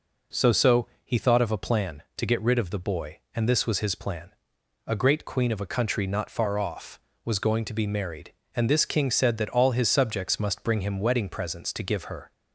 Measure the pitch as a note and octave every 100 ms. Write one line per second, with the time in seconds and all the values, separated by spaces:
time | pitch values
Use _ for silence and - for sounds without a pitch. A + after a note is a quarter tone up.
0 | _ _ _ - B2 A2 C3 B2 - _
1 | _ A#2+ - A#2+ A2 G#2+ - A2+ F#2+ D#2
2 | - - G2+ A2+ A2 B2 F#2 F#2+ F#2+ F2+
3 | D2+ - _ - A2+ B2 - G#2 G#2 -
4 | - E2+ E2+ _ _ _ _ _ - G#2+
5 | B2+ D3+ - - B2 G2+ G2 - A2+ -
6 | G2 G2+ - - G#2 G2+ F#2+ D#2+ - -
7 | _ _ - G#2 A2 A2+ A2 A2+ G#2 G#2
8 | F#2 D#2 D#2 _ _ - A#2 D3+ - D#3
9 | C#3 - B2+ A2 A2 B2 C3 A#2+ A#2 -
10 | A#2+ G#2+ F#2 - G#2 - - A2 G2 G2
11 | G#2+ C3 G2 - F2 F2 E2+ - F#2+ G#2
12 | - D#2+ - _ _